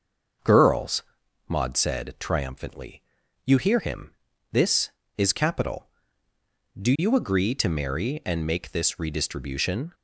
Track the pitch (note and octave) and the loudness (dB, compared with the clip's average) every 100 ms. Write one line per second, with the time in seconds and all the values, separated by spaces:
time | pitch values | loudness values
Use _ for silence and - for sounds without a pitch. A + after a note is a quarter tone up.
0 | _ _ _ _ - A2 C3 A#1+ - - | _ _ _ _ 6 8 8 4 -4 -8
1 | _ _ _ _ _ D#2+ C2 C2+ - B1+ | _ _ _ _ _ -2 -2 0 -2 -2
2 | - - - E2 C2+ B1+ C#2 C#2+ B1+ - | -8 -12 -2 -2 -2 -8 -12 -10 -14 -16
3 | _ _ _ _ - C3+ F#3+ A#3 - G#1 | _ _ _ _ 2 4 4 0 -2 -8
4 | - _ _ _ _ A2+ F#3 - - _ | -12 _ _ _ _ 0 2 0 -4 _
5 | _ - G2+ - D#3 - - - _ _ | _ -2 -2 0 -2 -2 -4 -6 _ _
6 | _ _ _ _ _ _ _ - G2+ C#3+ | _ _ _ _ _ _ _ -4 0 0
7 | F#3 B3 G#2+ F#2+ G2+ C3 F#2+ D#2 C#2 C#2+ | 2 0 2 2 2 0 0 0 -2 -2
8 | A2 D3+ - E2 D#2 E2+ - E2+ D#2 - | -4 -4 -2 -2 0 -2 -2 -2 -2 -2
9 | D#2+ D2+ - D2 C2+ C2+ - G2 E3 _ | -4 -4 -4 -6 -6 -4 -2 -2 -6 _